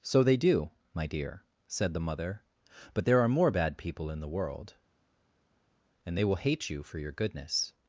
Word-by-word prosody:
"So 135 -1 +5
they 130 0 +6
do, 165 - +4 0.2
my 80 -1 -3
dear," 75 -2 -6 0.2
said 90 - -1
the 85 - -3
mother, 85 +5 -5 0.5
"but - - -1
there 125 +1 +7
are 120 -1 +5
more 160 +5 +5
bad 80 - 0
people 80 -2 -7
in 80 0 -7
the 75 - -8
world, 95 +5 -6 1.3
and 85 - -5
they 100 - +3
will 100 -1 +3
hate 140 - -1
you 75 -2 -6
for 80 - -11
your 75 -1 -7
goodness." 80 -9 -1
85 Hz, 190 wpm, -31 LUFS, 80-120 Hz, 1.3 s, there